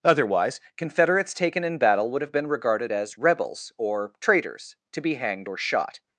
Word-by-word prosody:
Otherwise -, -, +3 dB, 0.2 s
Confederates 170 Hz, +4 st, +2 dB
taken 175 Hz, 0 st, -1 dB
in 165 Hz, -1 st, -2 dB
battle 105 Hz, -5 st, +4 dB
would 140 Hz, +4 st, -2 dB
have 145 Hz, -, -8 dB
been 145 Hz, 0 st, -1 dB
regarded 120 Hz, -6 st, -1 dB
as 105 Hz, 0 st, -4 dB
"rebels" 170 Hz, +1 st, 0 dB
or 105 Hz, -1 st, -3 dB
"traitors" -, -, +1 dB
to -, -, -7 dB
be 160 Hz, -2 st, -1 dB
hanged 100 Hz, -7 st, -5 dB
or 95 Hz, -1 st, -8 dB
shot. -, -, -2 dB
145 Hz, 175 wpm, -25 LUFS, 105-165 Hz, 0.2 s, battle